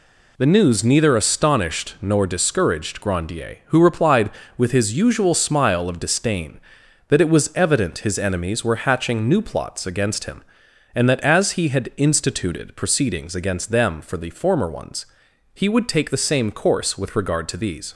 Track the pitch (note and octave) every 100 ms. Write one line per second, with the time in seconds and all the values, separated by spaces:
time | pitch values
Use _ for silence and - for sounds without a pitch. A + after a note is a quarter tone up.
0 | _ _ _ _ C3 G3+ E3 G#2 A2+ D3
1 | D#3 A#2 - - D#3 C#3 E2+ - - -
2 | F#2+ G#2 F#2+ F2+ - - D#3+ D#2 - -
3 | G#2 F#2 D#2+ E2+ C2+ - _ D#3+ E3+ -
4 | E3 B2+ G#2 - - - A#2+ B2+ G#2+ A#2+
5 | A#3+ A3+ F#3+ D#3+ - D3 B2 F2 F2 F2
6 | E2+ - A#2+ G2 D2+ D2 - - _ _
7 | _ D3 D#3+ D#3+ D3+ - F3 C#3 F2 -
8 | A2 F#2+ G2 F2+ F2+ A2+ A#2 A2+ C#3 B2+
9 | - A2+ A2 G3 A3+ F2 B1+ - F#2 F2+
10 | G2+ G#2+ - C#2+ - _ _ _ _ A#2+
11 | B2 C3 C3+ E3+ G3+ - D#3+ C3+ A2+ -
12 | C#3+ D3 C3+ - F2+ B1+ A1 - F#2+ -
13 | C3+ F2+ D2+ F2+ F#2 F2+ - A2+ A2+ D#2
14 | - F2 E2 - F3 F3+ F2 C#2+ - -
15 | - _ _ _ _ - G3 A#3 A#3 D#3+
16 | C#3+ C3 - C#3+ A2 - F#3 G2+ - -
17 | F#2+ A2+ F#2 E2 E2 F2+ G#2+ D#2 -